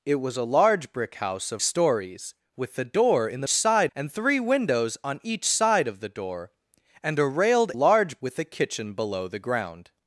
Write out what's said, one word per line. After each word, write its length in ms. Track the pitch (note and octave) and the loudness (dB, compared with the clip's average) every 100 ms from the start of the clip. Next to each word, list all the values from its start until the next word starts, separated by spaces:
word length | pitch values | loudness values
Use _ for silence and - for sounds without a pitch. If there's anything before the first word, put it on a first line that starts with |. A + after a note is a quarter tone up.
It 100 | - | 0
was 200 | C#3+ C3 | -2 0
a 80 | B2+ | -4
large 480 | A#2+ C#3+ G#3+ G3+ C3+ | 2 4 4 4 -2
brick 240 | B2+ A2 | -6 -6
house 360 | - G2+ F#2+ - | -4 -4 -4 -6
of 100 | G#2+ | -4
stories, 760 | - E3+ E3 A2+ F#2 F2+ - _ _ - | -2 2 2 2 -2 -12 -18 _ _ -10
with 180 | B2 | -8
the 100 | - | -6
door 420 | A#2+ G3+ B3 D#3 A2 | -4 2 2 2 0
in 160 | B2+ | -4
the 80 | C3+ | -2
side, 420 | - A3 A3 E3 | 0 2 2 2
and 160 | - D3 | -2 -8
three 300 | - A#3+ C#4 | -2 0 0
windows 560 | A#3 C4+ G3+ A#2+ A2+ - | 0 0 2 0 0 -4
on 160 | C#3 C#3 | -8 -8
each 220 | A3+ A3+ | -6 -4
side 420 | - - A3+ G#3 C3 | -2 2 4 4 0
of 140 | G2 | -6
the 80 | G#2 | -10
door, 420 | G#2+ F#2+ F2 F2 _ _ _ _ _ | -8 -8 -8 -12 _ _ _ _ _
and 160 | D3+ D3+ | -4 0
a 80 | C#3+ | 2
railed 440 | C#3+ G#3 A#3+ A3 | 2 4 4 2
large 480 | A#2 D3 A3 F#3+ B2+ | 4 6 6 2 -4
with 160 | C3 - | -8 -6
a 60 | |
kitchen 500 | D#3+ - G#2+ - G#2+ | -8 -4 -4 -2 -8
below 340 | G2 G#2+ F#2+ F#2 | -4 -4 -4 -4
the 120 | G#2 | -6
ground. 520 | A2 B2 F#2 E2+ F2 _ | -2 -2 -4 -10 -20 _